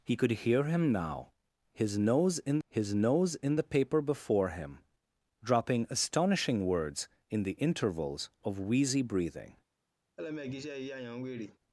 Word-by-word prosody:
He 120 Hz, -, 0 dB
could 125 Hz, 0 st, +2 dB
hear 115 Hz, +4 st, +3 dB
him 165 Hz, +1 st, +2 dB
now, 75 Hz, -, -3 dB, 0.4 s
his 105 Hz, -2 st, -1 dB
nose 140 Hz, -, +4 dB
in 140 Hz, +2 st, 0 dB
his 105 Hz, -2 st, -2 dB
nose 140 Hz, -, +3 dB
in 140 Hz, +2 st, 0 dB
the 160 Hz, -, +2 dB
paper 150 Hz, +2 st, +2 dB
before 105 Hz, -10 st, +1 dB
him, 70 Hz, -5 st, -11 dB, 0.6 s
dropping 115 Hz, 0 st, +2 dB
astonishing 145 Hz, -, +2 dB
words 80 Hz, -6 st, -1 dB, 0.2 s
in 105 Hz, -2 st, -1 dB
the 95 Hz, 0 st, -4 dB
intervals 100 Hz, -, -1 dB
of 100 Hz, -2 st, -4 dB
wheezy 130 Hz, +7 st, +2 dB
breathing. 95 Hz, -9 st, -4 dB
115 Hz, 125 wpm, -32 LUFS, 95-140 Hz, 0.6 s, nose